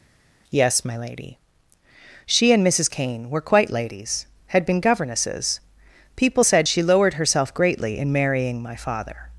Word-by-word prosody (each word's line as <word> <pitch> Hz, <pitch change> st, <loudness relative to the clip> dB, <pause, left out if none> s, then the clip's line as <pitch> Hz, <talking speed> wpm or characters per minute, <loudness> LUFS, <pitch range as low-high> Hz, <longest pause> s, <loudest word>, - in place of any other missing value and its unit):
"Yes, 125 Hz, 0 st, +2 dB
my 120 Hz, -2 st, -7 dB
lady. 120 Hz, 0 st, -13 dB, 0.9 s
She 240 Hz, +1 st, +5 dB
and 215 Hz, -4 st, +4 dB
Missus 170 Hz, -4 st, +3 dB
Kane 125 Hz, -4 st, -7 dB
were 160 Hz, +1 st, -3 dB
quite 210 Hz, +6 st, +3 dB
ladies; 115 Hz, -3 st, -6 dB, 0.2 s
had 185 Hz, -2 st, +1 dB
been 180 Hz, -1 st, 0 dB
governesses. 240 Hz, -, -1 dB, 0.6 s
People 255 Hz, -2 st, +2 dB
said 160 Hz, -8 st, +5 dB
she 170 Hz, +3 st, +2 dB
lowered 185 Hz, +1 st, +3 dB
herself 145 Hz, -3 st, 0 dB
greatly 140 Hz, -11 st, -1 dB
in 140 Hz, +1 st, -3 dB
marrying 130 Hz, -4 st, -1 dB
my 120 Hz, 0 st, -12 dB
father. -, -, -8 dB
150 Hz, 145 wpm, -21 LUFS, 125-185 Hz, 0.9 s, She